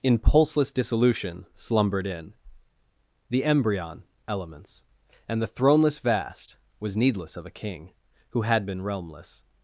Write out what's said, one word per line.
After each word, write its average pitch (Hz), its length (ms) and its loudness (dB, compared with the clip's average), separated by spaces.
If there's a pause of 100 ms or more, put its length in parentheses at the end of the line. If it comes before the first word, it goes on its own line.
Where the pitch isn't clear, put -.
In 123 140 4
pulseless 151 540 4
dissolution 113 800 0
slumbered 101 540 0
in 87 260 -8 (960)
The 127 160 0
embryon 101 600 0 (260)
elements; 87 540 -10 (440)
and 113 140 -2
the 113 60 -2
throneless 147 520 4
Vast - 560 -4 (240)
Was 101 160 -6
needless 107 400 0
of 85 100 -12
a 85 40 -12
king, 92 400 -12 (400)
who 120 120 -2
had 110 240 2
been 92 140 -4
realmless. 92 640 -10 (200)